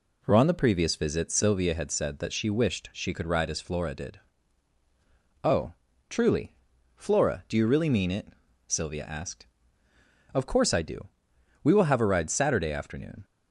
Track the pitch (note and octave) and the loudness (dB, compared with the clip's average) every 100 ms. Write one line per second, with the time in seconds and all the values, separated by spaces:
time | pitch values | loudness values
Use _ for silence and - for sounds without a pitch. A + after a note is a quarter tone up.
0 | _ _ - G#2 D3+ F3 C3 F2 D#2+ - | _ _ 2 4 4 4 2 4 0 0
1 | D#2 D#2+ D#2+ - G#2 F#2+ F2+ E2 D2 - | -2 -2 -2 0 0 2 0 -2 -4 -4
2 | D2 D2 - - A2 G#2 G#2+ - - - | -4 -6 -6 -4 -2 0 0 -2 -12 -8
3 | - E2 E2 E2 D#2+ D#2 - F2 E2 C#2 | -8 -6 -2 -2 -2 -6 -4 -4 -4 -6
4 | C#2+ - _ _ _ _ _ _ _ _ | -12 -14 _ _ _ _ _ _ _ _
5 | _ _ _ _ D#3 A2 - - _ _ | _ _ _ _ 0 0 -2 -14 _ _
6 | _ - A#3 E2 - _ _ _ _ _ | _ 0 2 2 -2 _ _ _ _ _
7 | - G#3 G#2+ F#2+ - A2 A2 D3 E3 A#2 | 0 2 2 0 -2 0 2 2 2 2
8 | F2+ G2 - _ _ _ _ - D#2 D2+ | 0 -2 -8 _ _ _ _ -4 -4 -6
9 | B1 D2+ E2+ - - _ _ _ _ _ | -8 -10 -10 -14 -20 _ _ _ _ _
10 | _ _ _ C3+ - B3 B3+ F2+ D#2+ - | _ _ _ -4 0 0 2 0 -2 -10
11 | - _ _ _ _ _ C3+ G3+ D#3+ C3 | -12 _ _ _ _ _ 4 4 4 2
12 | G#2+ F#2 D#2+ - D3 A2+ D#2 D2 - C#2+ | 2 2 0 -2 0 0 -2 -6 -8 -12
13 | G1+ - - _ _ | -14 -16 -20 _ _